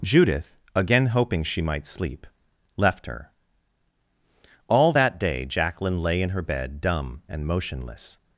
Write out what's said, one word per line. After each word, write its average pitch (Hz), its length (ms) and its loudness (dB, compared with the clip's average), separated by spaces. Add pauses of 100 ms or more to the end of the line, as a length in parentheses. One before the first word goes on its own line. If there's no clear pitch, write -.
Judith, 95 520 2 (180)
again 120 340 4
hoping 117 360 0
she - 180 -4
might 76 240 -4
sleep, - 400 -6 (500)
left 95 300 2
her. - 240 -12 (1400)
All 147 260 4
that 131 280 2
day 67 260 -2
Jacqueline 87 540 -2
lay 85 220 0
in 90 80 -2
her 92 140 -4
bed 71 380 -6
dumb 73 480 -2
and 76 160 -6
motionless. 69 760 -6 (180)